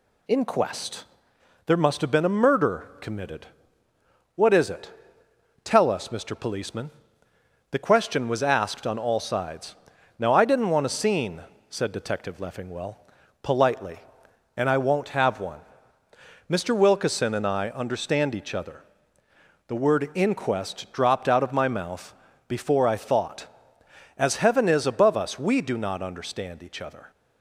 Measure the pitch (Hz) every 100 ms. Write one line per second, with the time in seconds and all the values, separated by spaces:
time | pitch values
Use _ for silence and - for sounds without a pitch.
0 | _ _ - 262 233 - - - - -
1 | - _ _ _ _ _ - 170 151 -
2 | 143 151 175 208 247 269 139 87 - -
3 | - 104 92 - - _ _ _ _ _
4 | _ _ _ - 220 190 127 85 - -
5 | - _ _ _ _ _ - 226 151 92
6 | - 113 - 107 120 98 95 117 143 -
7 | _ _ _ _ _ _ _ 135 - 226
8 | - 139 120 117 139 131 104 - 120 110
9 | 120 110 - 104 85 82 - - _ _
10 | _ - 117 143 226 262 214 156 139 -
11 | 214 185 110 82 - _ _ - 113 98
12 | - 101 - 90 92 - 92 87 95 110
13 | _ _ _ _ - 131 131 113 95 80
14 | - _ _ _ _ - 131 135 131 147
15 | - 139 131 101 92 76 - - _ _
16 | _ _ - - _ 175 - 226 196 196
17 | 170 - 120 107 104 98 101 131 120 123
18 | - 147 147 151 - 101 85 76 _ _
19 | _ _ _ _ _ _ _ 117 139 151
20 | 143 185 196 202 - 98 95 - - -
21 | 123 131 - 127 131 135 131 110 87 92
22 | - - _ _ _ 120 - 139 123 110
23 | - 120 85 - - - _ _ _ -
24 | - - 139 - 214 247 202 151 135 117
25 | 214 120 90 - 151 262 139 117 104 92
26 | 92 87 - - 92 85 87 - 80 -
27 | - _ _ _